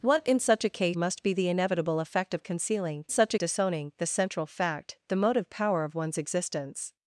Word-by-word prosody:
What, 295 +6 +4
in 255 0 +5
such 225 -2 +4
a - - +3
case 175 -3 0
must 175 +2 -1
be 200 - +2
the 190 -1 +1
inevitable 175 -3 +1
effect 185 +3 -2
of 170 - -3
concealing, 170 -4 -2
such, 220 -1 +4
disowning, 170 -5 -1
the 170 - -1
central 180 -1 0
fact, 160 -1 -3
the 190 - -1
motive 215 0 +2
power 200 -7 0
of 155 +1 -10
one's 160 0 -3
existence? 155 -3 -3
180 Hz, 195 wpm, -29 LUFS, 165-200 Hz, -, in